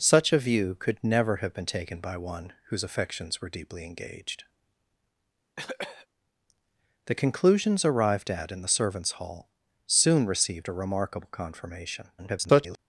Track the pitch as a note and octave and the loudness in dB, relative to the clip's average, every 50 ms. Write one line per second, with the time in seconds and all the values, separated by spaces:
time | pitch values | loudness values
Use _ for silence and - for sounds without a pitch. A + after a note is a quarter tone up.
0 | - - - D#3 D3+ - E3 D3 B2 B2+ A#2 A2 G2 F#2 F#2 - - - G#2+ - | 6 8 6 6 6 6 2 2 2 2 2 2 2 0 -4 -2 -2 -4 -2 0
1 | - A2+ A2+ A#2 A#2 A2 G#2 F#2 - F#2 - G2+ F2+ - - F#2+ E2+ - F2 E2+ | 0 2 2 4 2 2 0 -2 -2 -6 -6 -6 -8 -4 -6 -6 -6 -6 -10 -8
2 | F2 F#2 F#2 F2 F2 F2 F2 E2+ E2+ F2+ - _ _ - - F#2+ - - - - | -8 -8 -8 -8 -8 -8 -8 -8 -10 -14 -18 _ _ -8 -6 -6 -6 -4 -2 -4
3 | F#2+ - - - F#2 F2+ - - - F2 E2+ F#2 D2+ _ - F2 E2 E2+ F2 - | -4 -4 -6 -12 -8 -10 -8 -10 -10 -10 -10 -12 -12 _ -12 -12 -12 -12 -12 -12
4 | - - - - - - - - - _ _ _ _ _ _ _ _ _ _ _ | -12 -12 -14 -10 -10 -10 -10 -10 -14 _ _ _ _ _ _ _ _ _ _ _
5 | _ _ _ _ _ _ _ _ _ _ _ - - - - _ - - - - | _ _ _ _ _ _ _ _ _ _ _ -14 -10 -10 -10 _ -10 -12 -12 -20
6 | - _ _ _ _ _ _ _ _ _ _ _ _ _ _ _ _ _ _ _ | -20 _ _ _ _ _ _ _ _ _ _ _ _ _ _ _ _ _ _ _
7 | _ - B2 - - C3+ - - - F#3 G3+ G3+ - A3 G3+ F#3 - D#3 C3+ A#2 | _ -4 -2 0 0 0 0 6 6 6 6 6 4 2 2 2 2 2 4 4
8 | A2 G#2 G#2 G2 - - F#2+ E2 D#2+ D#2 F#2+ F#2 F#2 F#2 - - A2+ G2+ F#2+ F#2+ | 4 4 4 2 0 -4 -4 -4 -6 -8 -8 -8 -2 -2 0 2 2 0 -2 -4
9 | E2 - - - F2+ E2+ F2 E2+ - _ _ _ _ _ _ _ _ - - - | -6 -6 -6 -6 -10 -12 -12 -14 -18 _ _ _ _ _ _ _ _ 2 2 4
10 | - E3 E3 D3+ A#2+ G2 F#2 - - - F2+ E2 - - F2+ F2+ F#2+ G2 G2 G2 | 6 6 6 4 4 2 0 0 0 -2 -2 -8 -8 -6 -6 -4 -4 -2 0 -2
11 | G2 - - F2 F2 _ - - F2 D#2+ D#2+ - - F2 F2 E2+ E2+ - - - | -2 -2 -4 -12 -12 _ -10 -8 -8 -10 -10 -12 -14 -14 -12 -12 -10 -10 -12 -12
12 | - _ _ - F#2 F#2+ A2+ F2 - F2+ C#3 C#3+ - D3+ C#3+ _ _ | -14 _ _ -16 -8 -6 -6 -6 6 6 6 6 6 0 -14 _ _